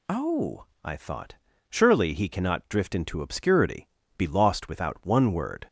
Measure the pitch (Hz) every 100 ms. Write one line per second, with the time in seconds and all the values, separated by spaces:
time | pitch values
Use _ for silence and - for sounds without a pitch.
0 | - 214 311 320 85 55 - _ - 76
1 | - 73 - - _ _ _ - 233 175
2 | 85 76 98 - 92 85 _ 104 95 95
3 | 80 82 71 - 180 185 82 - - _
4 | _ - 85 175 104 - - 73 80 -
5 | 85 120 123 82 57 50 -